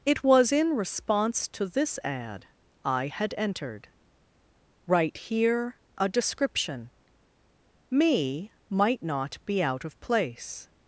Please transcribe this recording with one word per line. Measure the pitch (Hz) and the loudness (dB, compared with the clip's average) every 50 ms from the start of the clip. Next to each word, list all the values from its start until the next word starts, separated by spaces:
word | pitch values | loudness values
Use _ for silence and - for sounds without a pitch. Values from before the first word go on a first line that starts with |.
| _ | _
It | 285 285 - - | 0 0 2 6
was | 269 262 254 254 226 | 6 6 6 6 4
in | 277 294 320 330 311 | 2 2 2 2 0
response | 233 190 - - - - - 214 208 214 226 226 - - - | -2 -2 -4 -8 -10 -2 0 0 2 2 0 -2 -4 -8 -8
to | - - 202 | -6 -6 -6
this | 185 - 269 302 294 - - - | -2 0 -2 -2 -2 -4 -6 -6
ad | 139 139 127 120 113 104 95 - - _ _ _ _ _ _ _ | -6 -6 -6 -8 -8 -10 -12 -14 -18 _ _ _ _ _ _ _
I | 139 131 127 131 | -2 0 0 -2
had | 143 - - 208 208 - | -4 -4 -4 -4 -4 -2
entered. | - 220 202 185 - 151 127 110 101 - - _ _ _ _ _ _ _ _ _ _ _ _ _ _ _ _ _ _ _ | -2 -2 -2 -2 -4 -6 -8 -8 -12 -14 -20 _ _ _ _ _ _ _ _ _ _ _ _ _ _ _ _ _ _ _
Right | 170 180 175 165 160 _ | 2 4 4 4 2 _
here | - - - 226 226 226 233 233 240 240 240 - _ _ _ _ | -8 -8 -4 0 2 2 2 2 0 -2 -6 -10 _ _ _ _
a | - 190 | -2 -2
description | 196 190 240 - - - - 277 269 _ - - - 143 120 113 120 _ _ _ _ _ _ _ _ _ _ _ _ _ _ _ _ _ _ _ _ | 0 0 0 -2 -2 -2 -2 -2 0 _ -4 -4 -4 -6 -10 -10 -14 _ _ _ _ _ _ _ _ _ _ _ _ _ _ _ _ _ _ _ _
me | 247 277 320 330 285 185 143 131 135 151 196 - _ _ _ _ | 2 4 4 4 4 2 2 0 -2 -4 -8 -10 _ _ _ _
might | 196 190 202 226 262 - | 2 2 2 2 2 -2
not | - 165 147 139 135 143 - - _ | -2 -4 -2 -2 -2 -4 -8 -12 _
be | - 202 190 165 | -2 0 0 0
out | 135 131 131 - | 0 0 -2 -6
of | 160 - _ | -10 -12 _
place. | - - 233 220 175 123 117 - - - - - - _ _ _ _ | -4 0 0 0 0 -2 -6 -12 -14 -14 -14 -16 -18 _ _ _ _